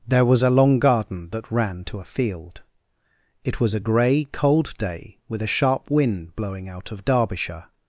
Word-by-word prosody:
There 125 Hz, -1 st, +4 dB
was 125 Hz, 0 st, +5 dB
a 130 Hz, -, +5 dB
long 135 Hz, +1 st, +5 dB
garden 105 Hz, -10 st, +1 dB
that 110 Hz, +3 st, -8 dB
ran 105 Hz, -6 st, -2 dB
to 95 Hz, +4 st, -8 dB
a -, -, -11 dB
field. 90 Hz, -8 st, -5 dB, 0.8 s
It -, -, -4 dB
was 115 Hz, -3 st, +1 dB
a 110 Hz, -, -1 dB
grey, 120 Hz, +8 st, +2 dB
cold 150 Hz, +2 st, +1 dB
day, 90 Hz, -7 st, -7 dB
with 110 Hz, -1 st, -6 dB
a -, -, -2 dB
sharp 130 Hz, +4 st, +1 dB
wind 105 Hz, -, 0 dB
blowing 95 Hz, -3 st, -7 dB
out 90 Hz, +3 st, -12 dB
of 100 Hz, -2 st, -10 dB
Derbyshire. 120 Hz, -9 st, -1 dB
110 Hz, 185 wpm, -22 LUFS, 95-130 Hz, 0.8 s, was